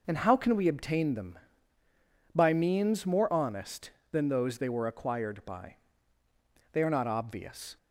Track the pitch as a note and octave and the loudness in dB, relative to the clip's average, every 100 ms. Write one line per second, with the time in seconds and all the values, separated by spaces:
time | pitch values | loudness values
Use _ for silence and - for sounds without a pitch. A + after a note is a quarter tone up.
0 | - D#3+ G3 B3+ A#3 G#3+ F3 C#3+ - D#3+ | -4 0 4 4 4 4 2 0 -2 0
1 | D#3 A2+ F#2 E2+ _ _ _ _ _ _ | 2 -2 -6 -14 _ _ _ _ _ _
2 | _ _ _ E3 D#3+ D#3+ E3+ F#3+ G#3 G#3 | _ _ _ 4 4 4 2 2 2 0
3 | F#3 F#3 G#3+ E3+ C3+ G2+ - - - _ | 0 2 2 0 -2 -4 -10 -14 -16 _
4 | _ D#3+ D3 C3 B2+ A#2 B2+ A#2+ A2+ - | _ -2 0 0 0 -2 -4 -2 -4 -4
5 | C3 A#2+ A2 G2+ - F2+ G#2 - _ _ | -6 -4 -4 -6 -10 -12 -12 -18 _ _
6 | _ _ _ _ _ _ _ D#3 D#3+ D3 | _ _ _ _ _ _ _ -2 0 0
7 | A#2+ A2 A#2 G#2 F#2 - - - _ | 0 -2 -4 -10 -12 -14 -16 -18 _